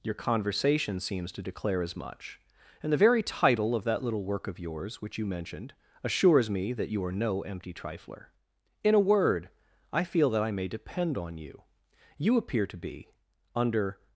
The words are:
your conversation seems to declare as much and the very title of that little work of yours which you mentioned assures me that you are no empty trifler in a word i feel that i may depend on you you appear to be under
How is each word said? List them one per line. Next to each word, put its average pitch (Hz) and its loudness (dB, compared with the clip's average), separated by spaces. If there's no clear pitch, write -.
your 107 -4
conversation 113 0
seems 90 -4
to 98 -8
declare 92 -2
as 87 -4
much - -10
and 156 -2
the 151 6
very 233 6
title 120 2
of 104 -2
that 113 0
little 110 -2
work 98 -2
of 92 -8
yours 85 -6
which - -8
you 107 -2
mentioned 90 -6
assures 131 6
me 101 -2
that 104 -4
you 101 0
are 90 -2
no 98 0
empty 92 -8
trifler - -12
in 214 6
a 208 8
word 180 4
i 165 0
feel 156 2
that 110 2
i 110 0
may 98 -2
depend 120 -4
on 85 -6
you 76 -14
you 208 2
appear 120 0
to - -12
be 78 -10
under 110 0